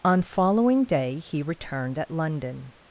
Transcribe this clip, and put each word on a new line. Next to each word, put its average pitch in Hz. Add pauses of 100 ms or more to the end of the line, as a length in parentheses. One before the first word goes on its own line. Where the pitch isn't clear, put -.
On 185
following 233
day 135
He 151
returned 135
at -
London. 135 (160)